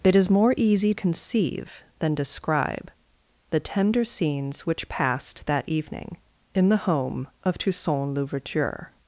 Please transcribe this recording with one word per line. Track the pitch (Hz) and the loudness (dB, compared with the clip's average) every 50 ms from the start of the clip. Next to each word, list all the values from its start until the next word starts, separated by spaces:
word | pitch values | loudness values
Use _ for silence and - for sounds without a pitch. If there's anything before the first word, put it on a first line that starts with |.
| - | 4
It | 190 180 | 6 6
is | 196 190 185 | 6 6 6
more | 190 196 214 240 262 | 4 4 6 4 4
easy | - 226 214 208 196 202 208 208 | 4 4 4 4 4 2 0 0
conceive | - - 175 165 - - - - 226 185 131 - - - - - - - _ _ _ | 2 0 0 0 0 -4 -2 0 0 0 0 -2 -6 -10 -12 -16 -20 -20 _ _ _
than | 165 156 151 | -2 0 0
describe | 147 143 - - - - - 156 147 131 - 53 - - - _ _ _ _ _ _ _ _ _ _ _ _ | 0 -2 -4 -6 -6 -2 0 0 0 0 -2 -4 -6 -10 -16 _ _ _ _ _ _ _ _ _ _ _ _
the | - 156 | -2 -2
tender | 156 - - 196 196 208 220 240 233 | -2 -2 0 0 2 2 2 0 0
scenes | - - - 175 151 143 139 139 139 143 - - | -2 -2 -2 0 0 0 -2 -4 -6 -8 -6 -4
which | 170 165 - - _ | -4 -4 -4 -6 _
passed | - - 147 131 123 131 - - - - - | -4 -2 0 0 0 -2 -6 -8 -10 -8 -4
that | - 147 139 - - | -2 -2 -2 -2 -2
evening | 160 156 147 - - - - - - _ _ _ _ _ _ _ _ | -4 -4 -4 -6 -10 -12 -10 -12 -16 _ _ _ _ _ _ _ _
in | 190 185 190 | 2 4 4
the | 214 | 4
home | 202 - 202 165 143 131 131 - 131 131 - _ _ - | 2 2 0 0 0 0 -2 -4 -6 -8 -10 _ _ -2
of | 185 175 | -2 -2
Toussaint | - - 196 180 - - 175 151 139 139 143 139 | 0 -2 -2 -2 -2 -2 -2 0 0 -2 -2 -2
L'Ouverture. | 143 139 139 151 139 - - - 156 143 101 - - 160 - _ _ _ | -2 -4 -2 -4 -6 -6 -4 -2 0 0 0 -2 -6 -12 -16 _ _ _